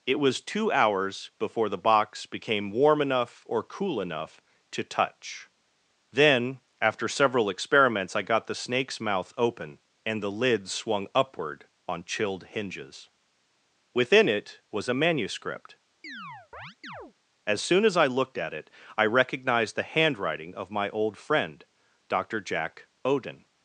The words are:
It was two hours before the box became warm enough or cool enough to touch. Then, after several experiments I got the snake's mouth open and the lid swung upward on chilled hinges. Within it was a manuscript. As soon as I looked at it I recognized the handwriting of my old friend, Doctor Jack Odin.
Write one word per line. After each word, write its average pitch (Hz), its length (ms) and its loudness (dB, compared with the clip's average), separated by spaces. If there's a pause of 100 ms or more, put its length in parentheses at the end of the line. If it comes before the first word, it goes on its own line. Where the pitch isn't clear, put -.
It 131 120 0
was 135 220 2
two 214 300 -2
hours 98 580 0 (100)
before 107 300 -2
the 95 80 -4
box 107 480 2
became 101 460 -4
warm 147 300 4
enough 131 440 -2
or 113 160 -2
cool 151 400 -4
enough 82 400 -8 (300)
to 117 120 -6
touch. - 640 -4 (640)
Then, 131 480 4 (200)
after 110 280 0
several 123 420 2
experiments 113 680 2
I 104 80 0
got 110 240 0
the 104 80 -6
snake's 127 440 -6
mouth 101 380 -2
open 113 400 -2 (280)
and 110 180 -4
the 101 80 -4
lid 107 380 0
swung 101 440 -4
upward 78 520 -2 (220)
on 85 160 -6
chilled 95 420 -4
hinges. 82 640 -10 (840)
Within 190 340 6
it 107 320 -2 (120)
was 104 180 -4
a 123 40 0
manuscript. 131 840 -4 (1700)
As 104 140 0
soon 202 240 2
as 180 120 4
I 156 80 4
looked 131 320 -2
at 80 160 -6
it 76 160 -12 (260)
I 107 100 4
recognized 123 680 2
the 104 100 -4
handwriting 92 720 -2
of 95 160 -10
my 101 200 -2
old 107 280 -2
friend, 98 460 -4 (440)
Doctor 98 320 -2
Jack 82 460 -6 (180)
Odin. 117 420 -2 (180)